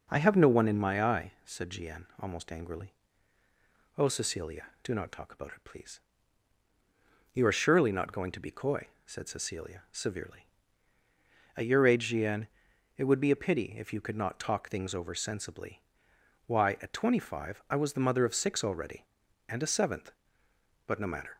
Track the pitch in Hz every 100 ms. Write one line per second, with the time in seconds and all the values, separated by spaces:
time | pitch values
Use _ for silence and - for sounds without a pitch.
0 | _ 147 180 196 147 117 110 104 98 101
1 | 110 104 95 _ - - 90 95 82 82
2 | 85 - 98 85 - 82 87 85 98 _
3 | _ _ _ _ _ _ _ _ _ -
4 | 143 - 110 98 80 78 - _ - 110
5 | 87 - 73 - 71 - - - - -
6 | _ _ _ _ _ _ _ _ _ _
7 | _ _ _ - 113 - - 175 123 95
8 | 90 - 92 101 76 - 135 143 - _
9 | - - - - - 80 80 92 _ -
10 | 117 87 - - _ _ _ _ _ _
11 | _ _ _ _ _ - 117 135 127 120
12 | 113 117 107 104 110 _ _ _ _ -
13 | 135 135 143 139 - 156 98 107 110 107
14 | - 110 98 - - 101 - 104 92 92
15 | 85 87 - 107 - - 92 - _ _
16 | _ _ _ _ - 117 101 - - -
17 | 226 240 - 73 76 - _ 143 147 135
18 | 131 127 120 - 196 - 110 85 76 -
19 | _ _ _ _ - 117 151 - 180 82
20 | - _ _ _ _ _ _ _ - 107
21 | 101 76 69